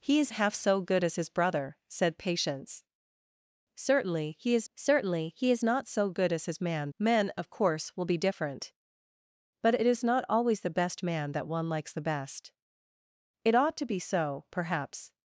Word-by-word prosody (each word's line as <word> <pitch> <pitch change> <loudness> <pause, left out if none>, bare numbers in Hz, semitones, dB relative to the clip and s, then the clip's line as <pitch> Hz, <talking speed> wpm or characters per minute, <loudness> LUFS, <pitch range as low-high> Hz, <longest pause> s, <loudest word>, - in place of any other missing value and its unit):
"He 285 +1 +4
is 285 -5 +2
half 210 -2 +1
so 195 -2 +3
good 185 0 +2
as 170 -1 +1
his 165 -2 -3
brother," 160 -5 0
said 170 -3 0
Patience. 170 -7 -2 0.9
"Certainly 170 - +1
he 240 +6 +1
is 230 0 +2
certainly 180 - +1
he 255 0 +2
is 240 -1 +2
not 240 +4 +2
so 205 -3 +1
good 180 -1 +1
as 165 -1 -1
his 170 -3 -4
man. 160 -5 -2
Men, 215 -2 +3
of 175 - -6
course, 165 -7 0
will 180 - -3
be 175 0 +1
different. 155 -7 -3 0.9
But 230 +1 +5
it 235 -1 +2
is 245 0 +3
not 245 +2 +2
always 225 -2 +3
the 180 - -2
best 175 +1 -1
man 160 -5 -2
that - - -4
one 165 +1 -3
likes 155 -2 -4
the 160 - -6
best. 145 -4 -4 0.9
It 225 +1 +5
ought 295 +6 +4
to 290 - -3
be 205 -8 -3
so, 155 -7 -2
perhaps." 170 -6 -4
180 Hz, 185 wpm, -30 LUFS, 160-225 Hz, 0.9 s, But